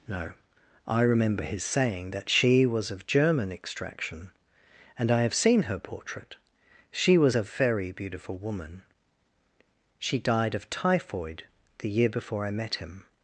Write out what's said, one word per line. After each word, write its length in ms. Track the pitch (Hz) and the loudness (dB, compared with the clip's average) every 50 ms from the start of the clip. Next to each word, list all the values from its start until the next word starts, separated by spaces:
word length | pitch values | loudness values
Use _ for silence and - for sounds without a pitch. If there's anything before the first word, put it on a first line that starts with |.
| _ | _
"No, 260 | - 101 90 82 85 - _ _ _ _ _ _ _ _ _ _ | -8 -8 -6 -6 -8 -12 _ _ _ _ _ _ _ _ _ _
I 140 | - 113 117 | -2 2 4
remember 420 | 120 120 120 113 113 110 107 98 78 | 4 4 4 4 4 2 0 -2 -4
his 200 | - 98 92 - | -6 -6 -6 -6
saying 480 | - - 139 135 120 98 90 90 92 | -2 0 0 0 0 0 -4 -8 -8
that 180 | 95 98 - - | -8 -8 -4 0
she 360 | - - - 123 127 127 131 | 2 4 6 6 6 6 6
was 260 | 123 113 110 101 - | 4 2 -2 -4 -4
of 160 | 101 95 - | -8 -10 -6
German 460 | - - 143 147 165 165 135 104 95 | 0 2 4 4 4 2 0 -2 -4
extraction, 800 | 90 - - - - - 90 85 - - - - 82 80 90 92 _ _ _ _ _ _ _ _ _ - - - _ | -6 -10 -12 -12 -10 -10 -10 -10 -8 -10 -10 -10 -10 -12 -14 -16 _ _ _ _ _ _ _ _ _ -20 -20 -20 _
and 140 | - 120 113 | -2 2 2
I 120 | 120 117 120 | 2 2 2
have 120 | 113 - | 0 0
seen 280 | - - 226 247 226 143 | 2 4 4 4 4 2
her 160 | 104 101 87 | 0 -4 -6
portrait. 580 | - - - - - - - - - _ - _ _ _ _ _ _ _ _ _ _ _ | -6 -10 -12 -12 -12 -12 -12 -12 -14 _ -20 _ _ _ _ _ _ _ _ _ _ _
She 260 | - - - 185 185 | -8 0 4 6 6
was 200 | 170 151 131 120 | 6 6 6 4
a 80 | 120 | 2
very 480 | 101 - - - 139 123 113 104 92 90 | -2 -2 -2 0 0 0 0 -2 -4 -6
beautiful 460 | 92 - 98 95 92 87 - - 95 | -8 -8 -8 -8 -8 -10 -10 -10 -10
woman. 460 | 92 101 110 107 95 80 78 87 92 _ _ _ _ _ _ _ _ _ _ _ _ _ _ _ _ _ _ _ _ _ _ _ _ | -8 -6 -8 -6 -8 -8 -12 -14 -18 _ _ _ _ _ _ _ _ _ _ _ _ _ _ _ _ _ _ _ _ _ _ _ _
She 200 | - - - 123 | -6 -4 -4 -2
died 340 | - - 117 113 113 110 | 0 2 2 2 2 0
of 160 | 104 101 - _ | -2 -4 -6 _
typhoid 760 | - - - 185 185 180 - - - 92 82 80 82 - - _ _ _ _ _ _ - | -10 -2 0 2 2 2 0 -4 -8 -6 -6 -8 -10 -12 -16 _ _ _ _ _ _ -8
the 100 | - 107 | -8 -2
year 200 | 101 110 120 117 | 2 2 2 2
before 360 | 107 120 - - 113 104 104 | 2 -4 -6 -4 -6 -4 -4
I 60 | 101 | -4
met 240 | 101 104 - - - | -4 -6 -6 -6 -8
him." 300 | - 87 82 87 95 - _ _ _ | -10 -10 -14 -14 -18 -20 _ _ _